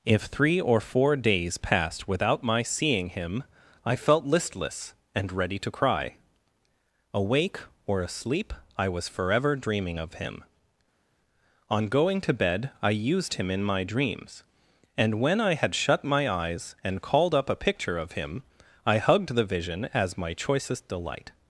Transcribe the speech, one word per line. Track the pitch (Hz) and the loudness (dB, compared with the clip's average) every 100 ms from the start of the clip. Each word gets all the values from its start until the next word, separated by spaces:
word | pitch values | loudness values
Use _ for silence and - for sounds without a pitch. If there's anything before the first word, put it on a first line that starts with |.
If | - 107 | 4 4
three | - - 147 175 | 2 2 4 4
or | 147 113 | 4 2
four | - 127 139 | 4 2 4
days | 147 113 95 85 - | 4 2 2 0 -6
passed | - 95 80 - - | 0 2 2 -4 -4
without | 92 104 143 | 0 0 0
my | 120 113 | 0 0
seeing | 117 - 156 107 90 | 0 -2 0 0 -2
him | 95 85 107 - _ - _ | -6 -6 -6 -8 _ -20 _
I | - | -2
felt | 127 - 156 | 0 4 4
listless | 139 165 - 98 76 - - - _ | 4 0 0 -6 -6 -6 -14 -18 _
and | - 95 | -4 -2
ready | 92 90 98 | -2 -2 -2
to | 117 | -6
cry. | - 135 85 62 - _ _ _ _ _ _ _ _ _ | 0 0 2 -4 -10 _ _ _ _ _ _ _ _ _
Awake | 107 98 135 180 - - _ | -4 2 2 0 -6 -16 _
or | - 98 | -2 -2
asleep, | 90 - 113 160 220 - - - | -2 -6 -4 -4 -4 -12 -10 -2
I | 95 | -2
was | 87 - | -2 -6
forever | - 92 110 147 | -4 2 2 2
dreaming | 139 110 104 90 85 | -2 -2 -2 -2 -4
of | 80 | -8
him. | - - - - _ _ _ _ _ _ _ _ _ _ _ _ | -8 -10 -10 -18 _ _ _ _ _ _ _ _ _ _ _ _
On | 107 107 | 0 2
going | 131 170 196 | 2 2 2
to | 180 | -2
bed | 127 92 92 135 - | 2 2 0 -4 -2
I | 101 | 0
used | 107 113 185 - | 0 0 -2 -2
him | - 92 | -4 -2
in | 95 | 0
my | 101 95 | 0 -2
dreams, | 92 110 135 - - - _ _ _ _ _ - | -2 -2 -2 -4 -12 -20 _ _ _ _ _ 0
and | 110 107 | 0 2
when | 135 202 | 2 2
I | 214 | 0
had | 156 113 | 2 0
shut | - - 143 | 0 2 2
my | 139 143 139 | 2 0 2
eyes | 90 85 85 - - | 0 -2 -4 -8 -8
and | 98 95 | -4 -4
called | - 143 175 | 2 2 4
up | 147 131 | 2 0
a | 98 | 0
picture | - 196 - 85 | 0 -2 -4 -4
of | 80 | -4
him | - 73 98 - _ - _ | -6 -6 -8 -12 _ -20 _
I | - 107 | 2 4
hugged | - 190 180 | 6 4 4
the | 120 101 | 0 0
vision | 92 85 85 120 | -2 -2 -4 -2
as | 123 95 - | 0 -2 -2
my | 85 | -6
choicest | 87 - 139 - 127 - | -4 -2 -2 -2 -8 -6
delight. | 92 85 - - _ | -6 -6 -10 -14 _